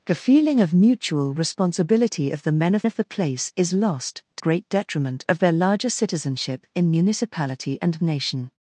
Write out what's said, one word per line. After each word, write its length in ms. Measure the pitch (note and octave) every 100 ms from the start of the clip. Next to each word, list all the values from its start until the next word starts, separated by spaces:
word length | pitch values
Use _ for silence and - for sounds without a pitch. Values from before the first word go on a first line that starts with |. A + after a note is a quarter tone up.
The 100 | -
feeling 440 | E3+ - C#4+ D4+ C4+
of 140 | F3+
mutual 580 | F3 A3 B3 - D3 C#3
responsibility 1000 | C#3+ D#3+ - F#3 E3+ E3 A3 A#3+ - C#3
of 100 | D3
the 100 | D#3+
men 220 | D#3 E3+
of 140 | G#3
of 140 | A3+ -
the 80 |
place 480 | - - D#3+ B2+ -
is 160 | - F3
lost, 520 | F#3 G#3+ C3+ - - _
to 80 | -
great 260 | D#3+ E3+ -
detriment 520 | G3 - D#3 C3+ B2+ -
of 100 | F3
their 140 | F3+
larger 380 | E3 F#3 G3+ B3
citizenship 760 | - G#3+ E3 C#3+ B2+ - C3 _
in 140 | - E3+
municipality 880 | E3 F#3 G#3+ A3+ - C#3 C3 - C3+
and 220 | F3 D#3+
nation. 480 | E3+ D3 - C3+ B2 _ _